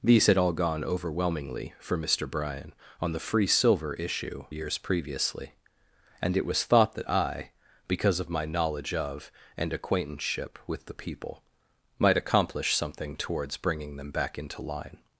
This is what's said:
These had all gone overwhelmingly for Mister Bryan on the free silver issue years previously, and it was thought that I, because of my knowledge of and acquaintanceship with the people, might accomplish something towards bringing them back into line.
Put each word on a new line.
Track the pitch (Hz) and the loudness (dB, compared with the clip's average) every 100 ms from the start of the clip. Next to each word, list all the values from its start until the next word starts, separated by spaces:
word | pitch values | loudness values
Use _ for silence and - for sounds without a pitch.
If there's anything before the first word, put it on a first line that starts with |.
These | 113 117 - | 8 8 8
had | 95 | 6
all | 90 | 4
gone | 85 85 78 | 2 0 0
overwhelmingly | 73 90 85 80 90 82 69 58 53 - | -2 -2 -2 0 0 0 -4 -8 -8 -12
for | - | -4
Mister | 85 80 - | -2 0 -2
Bryan | 71 78 76 69 76 - - - | -2 -4 -4 -6 -10 -18 -20 -6
on | 85 | -4
the | 82 | -4
free | - 113 | 0 2
silver | 98 - 123 101 76 | 4 4 4 4 0
issue | 73 87 - - - - | -4 -4 -4 -6 -8 -10
years | 78 76 - | -8 -6 -6
previously, | - 90 71 67 - - 69 _ _ _ _ _ _ _ | 0 0 0 -4 -4 -4 -12 _ _ _ _ _ _ _
and | 90 | 0
it | 90 - | 0 0
was | - | -2
thought | - 117 107 | 4 6 6
that | - - | 0 -2
I, | 92 76 73 - _ _ _ - | 0 0 -4 -10 _ _ _ -4
because | 92 104 87 | 2 2 2
of | 85 | -2
my | 82 78 | -2 -2
knowledge | 85 80 76 69 | 0 0 0 -2
of | 85 71 71 - - - - | -2 -2 -6 -12 -20 -16 -4
and | 82 | -2
acquaintanceship | 76 - 92 73 73 - - 71 - | -2 0 0 0 -6 -4 -4 -6 -10
with | - 76 - | -8 -6 -6
the | |
people, | - 87 71 - - _ _ _ _ _ _ | -10 -8 -6 -8 -10 _ _ _ _ _ _
might | 98 87 | 6 6
accomplish | - 107 87 - - | 4 2 4 -2 -2
something | - 76 - 73 71 | -2 -2 -6 -8 -6
towards | - 82 69 - | -4 -4 -4 -2
bringing | 90 78 73 69 | -2 -2 -6 -8
them | 71 | -6
back | 76 69 - | -4 -4 -4
into | 76 - | -8 -8
line. | 73 73 - - _ | -6 -6 -8 -14 _